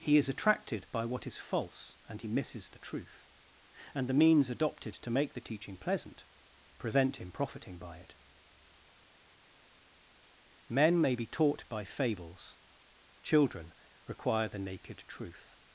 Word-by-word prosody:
He 150 0 +6
is 145 - +5
attracted 135 - +1
by 115 -1 -1
what 125 +2 -4
is - - -5
false - - -4
and - - -9
he - - -7
misses - - -3
the - - -19
truth, - - -10 0.6
and 135 -3 -1
the 130 +3 +4
means 155 -4 +8
adopted 150 +5 -2
to 120 - -9
make 140 +5 +2
the 125 - -7
teaching 105 -5 -9
pleasant 90 - -3 0.5
prevent 135 +3 +2
him 90 -7 -10
profiting 90 +1 -5
by 85 -1 -12
it. 70 -5 -18 2.5
Men 155 +8 +6
may 130 -6 +4
be 120 -1 -4
taught 150 +3 +2
by 110 -3 -5
fables; 95 - -4 0.7
children 130 - +3 0.3
require 110 -1 0
the 100 - -8
naked 95 -1 -8
truth. - - -12
120 Hz, 140 wpm, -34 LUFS, 100-145 Hz, 2.5 s, means